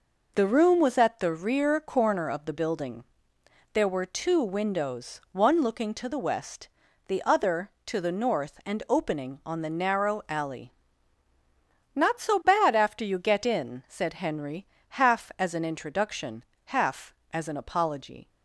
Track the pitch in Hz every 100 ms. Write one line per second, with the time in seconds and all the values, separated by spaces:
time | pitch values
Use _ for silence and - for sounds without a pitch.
0 | _ _ _ - 196 262 359 349 285 254
1 | 233 - 175 160 190 269 285 302 302 262
2 | 220 196 156 147 156 151 160 160 135 117
3 | - _ _ _ _ _ _ 220 208 185
4 | 185 - - 349 214 196 214 180 139 123
5 | - - _ 185 220 339 240 - 214 214
6 | 247 226 170 110 - - - _ _ _
7 | - 190 - - 202 165 196 _ - 208
8 | 175 185 247 165 143 - - 208 - 277
9 | 320 156 131 139 - 165 156 165 185 196
10 | 202 208 - 156 143 123 120 _ _ _
11 | _ _ _ _ _ _ _ _ _ 269
12 | 349 480 - 403 359 403 370 220 214 -
13 | 214 185 220 202 - 208 120 123 _ -
14 | 170 - 175 151 147 160 - _ _ -
15 | 254 233 - - 185 165 165 160 156 160
16 | 208 - 135 113 _ _ - 269 160 -
17 | - _ _ 165 156 147 - 175 165 143
18 | 127 123 - _